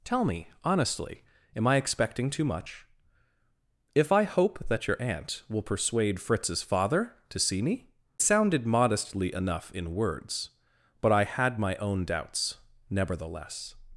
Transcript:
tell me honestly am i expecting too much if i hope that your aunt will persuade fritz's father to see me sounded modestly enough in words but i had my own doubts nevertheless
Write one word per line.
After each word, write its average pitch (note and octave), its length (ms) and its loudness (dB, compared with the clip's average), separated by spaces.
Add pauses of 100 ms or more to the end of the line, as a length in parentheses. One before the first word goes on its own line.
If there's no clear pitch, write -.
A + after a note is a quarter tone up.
tell A#3+ 220 0
me E2+ 220 -2 (160)
honestly - 600 -2 (320)
am A2+ 120 2
i C3+ 100 6
expecting B2+ 520 0
too - 160 -2
much - 420 -6 (1040)
if D3+ 180 4
i G#3 120 6
hope - 440 0
that A2+ 200 0
your G#2 140 -2
aunt A#2+ 480 -6
will G#2+ 120 0
persuade G2+ 600 0
fritz's - 420 -2
father A2+ 500 0 (160)
to - 100 -8
see F#2+ 220 0
me F3+ 280 -2 (340)
sounded G3+ 440 4
modestly A2 680 2
enough F2+ 400 -4
in E2+ 200 -6
words D#2+ 560 -4 (500)
but A2 120 4
i G#2 120 6
had B2+ 340 0
my F#2+ 180 0
own G2 280 -2
doubts - 540 -4 (300)
nevertheless E2+ 840 -6 (220)